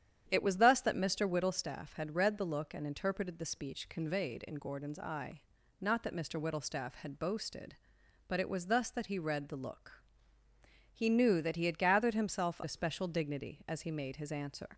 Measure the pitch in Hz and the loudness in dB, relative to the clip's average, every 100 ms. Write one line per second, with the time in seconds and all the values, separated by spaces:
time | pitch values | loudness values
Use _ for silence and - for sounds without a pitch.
0 | _ _ - 190 196 185 233 262 - - | _ _ 0 2 2 6 8 8 2 0
1 | 190 - 202 175 185 - 156 139 160 - | 0 0 0 2 2 0 -4 -8 -10 -8
2 | 156 156 202 208 180 147 156 - 147 143 | -4 2 2 2 -2 -2 -4 -6 -6 -2
3 | 196 190 180 170 156 - 139 - - - | -2 -2 -4 -4 -8 -6 -8 -8 -8 -4
4 | 160 190 151 117 - 147 - 139 143 151 | -2 0 -2 -4 -8 -8 -6 -6 -6 -6
5 | - 151 131 151 _ _ _ _ 196 226 | -6 -6 -8 -12 _ _ _ _ 0 0
6 | - 175 156 165 156 156 - 143 127 - | 0 -4 -4 -2 -2 -2 -4 -4 -6 -8
7 | 147 139 170 214 - - - - _ _ | -10 -4 -2 -2 -4 -8 -12 -16 _ _
8 | _ _ - 180 - 190 175 233 226 - | _ _ -2 -2 0 -2 2 2 2 -6
9 | - 196 156 147 143 143 127 - - - | -4 -2 0 -2 -2 -6 -6 -8 -18 -20
10 | _ _ _ - _ _ - - - - | _ _ _ -20 _ _ -20 -20 -20 0
11 | 226 226 247 170 156 160 170 160 180 202 | 4 6 8 6 2 0 0 4 6 6
12 | 240 214 208 - 175 - - - 165 - | 6 2 0 0 -2 -2 -8 -2 -4 -2
13 | 185 165 147 143 120 - - 160 165 156 | -2 0 -2 -4 -6 -10 -8 -6 -4 -4
14 | 135 139 147 147 143 - - | -4 -6 -6 -4 -6 -8 -12